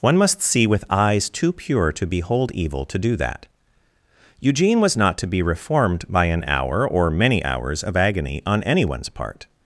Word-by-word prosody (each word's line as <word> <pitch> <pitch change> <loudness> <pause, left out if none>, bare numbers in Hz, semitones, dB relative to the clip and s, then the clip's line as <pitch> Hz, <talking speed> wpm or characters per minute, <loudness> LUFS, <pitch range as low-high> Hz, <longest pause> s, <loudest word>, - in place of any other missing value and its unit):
One 175 - +4
must 200 0 +3
see 120 -10 +4
with 105 -2 +1
eyes 100 0 +2
too 170 +8 -1
pure 130 - -1
to - - -5
behold 95 +8 -2
evil 75 -7 -5
to 95 - -6
do 115 +4 0
that. - - -5 0.9
Eugene 185 - +3
was 195 - +3
not 100 -5 +2
to - - -4
be 90 0 -1
reformed 85 - -1
by 90 -2 +3
an 85 0 -1
hour 65 -3 0
or 90 -2 +1
many 100 - +2
hours 65 +3 -4
of 105 - -6
agony 90 -7 0
on 105 +1 0
anyone's - - 0
part. - - -11
95 Hz, 185 wpm, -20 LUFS, 85-120 Hz, 0.9 s, One